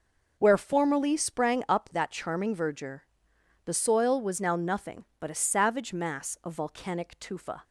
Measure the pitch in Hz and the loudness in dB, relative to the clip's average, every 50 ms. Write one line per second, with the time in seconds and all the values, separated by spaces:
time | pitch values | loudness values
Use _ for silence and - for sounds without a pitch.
0 | _ _ _ _ _ _ _ _ 202 208 202 190 - - 277 277 285 285 285 285 | _ _ _ _ _ _ _ _ 8 8 8 6 4 0 2 4 4 4 2 2
1 | 277 285 302 302 - - _ - 247 240 247 254 - - 190 208 - - - 170 | 2 0 0 0 -2 -4 _ 0 2 2 2 0 0 0 0 0 0 -4 -4 -4
2 | 156 - - - - 170 165 175 196 226 220 170 165 156 147 139 143 135 135 143 | -4 -4 -6 -8 -6 -4 -4 -2 -2 -4 -2 -2 -4 -4 -4 -6 -12 -12 -12 -14
3 | _ _ _ _ _ _ _ _ _ _ _ _ _ - 175 - - 240 220 226 | _ _ _ _ _ _ _ _ _ _ _ _ _ -4 -2 0 2 2 2 4
4 | 233 247 262 269 226 196 185 - 190 180 175 175 170 175 190 202 - - - - | 4 2 2 0 0 -4 -4 -2 0 0 0 0 0 -2 -2 -4 -4 -10 -16 -16
5 | - _ _ _ 160 147 156 - - - - 202 202 226 233 269 226 - 185 175 | -20 _ _ _ -10 -8 -2 -2 0 2 4 4 4 4 2 -2 -8 -6 -6 -4
6 | 170 165 147 135 - - - _ _ 175 160 170 156 151 _ - - 190 175 175 | -4 -4 -6 -6 -8 -10 -10 _ _ -10 -6 -6 -6 -6 _ -10 -8 -6 -6 -6
7 | 175 - - _ - - 202 170 - - - - - _ | -6 -8 -12 _ -10 -10 -10 -10 -8 -10 -10 -10 -12 _